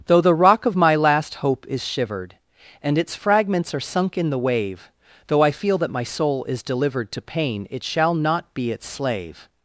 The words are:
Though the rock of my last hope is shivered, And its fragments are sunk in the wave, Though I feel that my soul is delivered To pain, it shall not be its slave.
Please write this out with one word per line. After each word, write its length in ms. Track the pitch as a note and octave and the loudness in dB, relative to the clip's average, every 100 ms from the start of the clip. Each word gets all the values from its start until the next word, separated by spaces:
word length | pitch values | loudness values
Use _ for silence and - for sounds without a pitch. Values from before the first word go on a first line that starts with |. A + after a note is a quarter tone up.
| - | 4
Though 140 | F3 | 4
the 140 | F3 | 6
rock 300 | E3 F#3 A3+ | 6 6 6
of 120 | A#3+ F#3 | 0 2
my 200 | E3 D#3 | 4 4
last 400 | D3+ D3+ D#3 - | 4 2 -2 -4
hope 300 | C#3+ C3 - | -2 -2 -4
is 160 | C3 | -8
shivered, 520 | - - A2+ G2+ F2+ - _ _ - _ | -6 -4 -4 -6 -10 -16 _ _ -20 _
And 160 | D3 D3 | -2 -2
its 180 | E3+ - | -2 -4
fragments 580 | G#3 G#3 G3+ F3+ E3+ | 2 2 2 -2 -2
are 60 | C#3+ | -6
sunk 360 | - F#3 F#3+ - | -4 -2 -2 -2
in 140 | E3 | -2
the 80 | C3 | 0
wave, 520 | B2+ B2 G2+ F2+ - _ _ _ - | 0 0 -2 -8 -18 _ _ _ 0
Though 140 | D3 | 4
I 100 | D3+ | 4
feel 280 | - G3+ F#3+ | 2 -2 0
that 120 | D#3 | -2
my 140 | B2 | -4
soul 400 | A#2+ - D3+ C3+ | -6 -2 -2 -2
is 180 | - B2+ | -6 -8
delivered 500 | - B2+ C#3+ B2+ G#2+ | -4 -2 -2 -2 -6
To 100 | - | -10
pain, 460 | - D#3+ D3 G#2+ G2 | -8 -4 -4 -4 -8
it 140 | B2+ | -10
shall 300 | - E3 D#3+ | -6 0 2
not 400 | E3+ D3+ E3 - | 2 0 -2 -4
be 180 | - A#2 | -6 -4
its 160 | A2 - | -6 -10
slave. 600 | - C3+ G#2+ E2+ - - _ | -6 -4 -4 -8 -16 -20 _